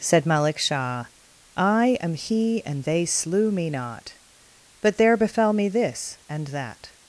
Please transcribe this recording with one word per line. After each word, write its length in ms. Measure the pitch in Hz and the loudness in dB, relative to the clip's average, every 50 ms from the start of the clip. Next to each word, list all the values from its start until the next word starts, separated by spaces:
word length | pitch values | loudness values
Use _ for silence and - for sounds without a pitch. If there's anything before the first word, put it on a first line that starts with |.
| - | 2
Said 220 | - - 165 135 | 4 2 2 4
Malik 320 | 165 160 151 147 151 156 | 2 0 2 2 0 -2
Shah,'' 480 | - - - 147 135 131 123 123 123 120 - - - - - - _ _ _ _ | -2 -4 -2 -2 -2 -2 -4 -4 -6 -8 -12 -16 -20 -20 -20 -20 _ _ _ _
I 440 | - 185 196 214 226 240 254 254 - | 0 2 2 4 4 4 4 2 0
am 140 | - 170 165 | -2 -4 -4
he 480 | 147 - - 220 220 226 226 226 220 - | -6 -4 -2 0 0 2 0 0 -2 -4
and 180 | - 147 139 131 | -4 -6 -4 -2
they 220 | 156 160 170 175 | -2 0 0 0
slew 460 | 165 - - - 160 180 202 220 220 | 0 -2 -4 -2 0 0 2 2 2
me 180 | 202 185 165 160 | 0 -2 -2 -4
not, 480 | 147 131 123 120 113 - - - - - - - _ - - - - - - - - _ | -4 -6 -6 -8 -10 -12 -16 -18 -20 -20 -20 -20 _ -20 -20 -20 -20 -20 -20 -20 -12 _
but 160 | - 214 - | 0 0 4
there 220 | - 220 226 233 | 6 4 6 6
befell 340 | 208 220 208 - 233 220 214 | 4 2 0 2 2 2 2
me 160 | 214 208 202 | 2 2 0
this 500 | 202 185 240 233 139 120 - - - - - - - | 0 0 0 0 0 -4 -6 -12 -12 -14 -16 -14 -10
and 180 | 147 156 151 | -8 -8 -8
that." 460 | 139 135 143 131 113 - - - - - - _ | -6 -6 -8 -8 -8 -10 -16 -20 -20 -20 -20 _